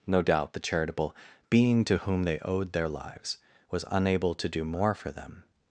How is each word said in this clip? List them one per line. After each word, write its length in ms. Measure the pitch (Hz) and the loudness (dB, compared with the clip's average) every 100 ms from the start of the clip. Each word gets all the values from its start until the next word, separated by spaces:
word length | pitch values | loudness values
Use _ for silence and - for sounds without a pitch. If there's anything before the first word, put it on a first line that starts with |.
| - | 2
No 160 | 92 | 2
doubt 300 | 85 80 71 | 4 2 0
the 60 | - | -8
charitable 560 | - 85 80 - 76 - - - _ | -2 -2 -2 -2 -4 -4 -20 -20 _
being 340 | 117 123 117 | 4 6 4
to 140 | 107 92 | 4 0
whom 240 | - 92 | 2 0
they 160 | 87 78 | 0 -2
owed 320 | - 95 95 | -2 -4 -2
their 180 | 85 82 | -2 -4
lives 480 | 71 - - - - _ _ _ | -6 -10 -12 -10 -12 _ _ _
was 160 | 90 - | -6 -2
unable 420 | 95 95 92 90 | 2 4 4 2
to 160 | 85 87 | 0 -4
do 160 | 82 | -2
more 300 | 80 85 107 | -2 0 0
for 160 | 101 - | 0 -8
them. 320 | 69 67 78 - _ _ | -10 -14 -18 -20 _ _